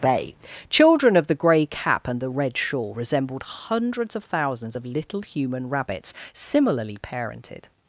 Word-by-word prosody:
Bay, - - +1 0.3
children 305 - +7
of 170 -4 +5
the 160 - +2
grey 160 +1 +5
cap 150 - -1
and 125 -1 -3
the 130 +1 -4
red 130 -1 -3
shawl, 115 -7 -2
resembled 130 +2 -3
hundreds 235 0 -4
of 220 - -6
thousands 130 - -3
of 125 0 -8
little 155 +10 -6
human 130 -8 -5
rabbits 140 -1 -4 0.2
similarly 120 - 0
parented. 120 -3 -9
140 Hz, 150 wpm, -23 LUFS, 125-200 Hz, 0.3 s, children